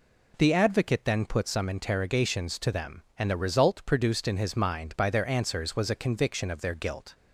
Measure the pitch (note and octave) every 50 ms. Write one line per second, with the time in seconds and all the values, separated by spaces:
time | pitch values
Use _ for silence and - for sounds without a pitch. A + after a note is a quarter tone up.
0 | _ _ _ _ _ _ - - D#3 D3+ D#3+ F3 G3+ A3 G3 - - - C3 -
1 | _ - G#2+ G#2+ G#2+ - - A2 G2+ - - A2 F#2+ F#2 F#2+ F#2+ - - G#2 F#2+
2 | F#2+ F#2 - B2+ - - - G2 F2 E2+ - - - B2 G#2 E2+ D#2 D2 - D2+
3 | - _ _ - G#2+ G2 F#2+ E2+ F#2 F#2 F2 C3 C3+ F3 G3+ - - - D3 B2+
4 | A#2+ A2+ A2+ - - A#2 G2+ F#2+ G#2+ F#2 - A2+ G#2 F#2 E2+ D#2+ D#2+ D#2 - -
5 | G2+ G2+ F#2+ A2 F#2+ B2+ C3 B2 A2 - - F2 D#2+ D#2 - A#2 G#2+ - A#2+ _
6 | - C3 A#2 G#2+ C#3+ C3 - - - F#2 E2+ D#2+ - F2+ E2+ D#2+ - F2 D2 -
7 | - - - _ _ _